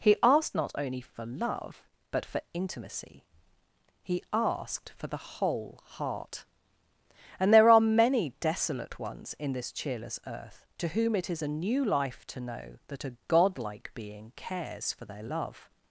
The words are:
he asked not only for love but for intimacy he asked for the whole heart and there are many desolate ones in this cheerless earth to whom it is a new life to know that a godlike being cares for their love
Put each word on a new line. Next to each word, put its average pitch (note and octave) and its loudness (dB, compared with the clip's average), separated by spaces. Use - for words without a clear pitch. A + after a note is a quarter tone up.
he G#3 8
asked C#4 6
not D#3+ 0
only C3 -2
for - -10
love D#3 -6
but - -2
for - -4
intimacy - -8
he - -2
asked G3 -2
for D#3 -6
the - -4
whole - -4
heart - -6
and G3+ 6
there A3 10
are A3+ 10
many A3 4
desolate D3+ -2
ones A#2 -8
in C#3+ -2
this B2+ -6
cheerless A#2 -6
earth A#2 -12
to E3 -2
whom A3+ 0
it F#3 -2
is E3 -4
a D3+ -2
new F#3+ -2
life C#3 -2
to - -10
know A#2+ -8
that - -8
a B2+ -6
godlike C#3 2
being G#2+ -10
cares A#2 -8
for - -10
their G#2 -12
love C3 -6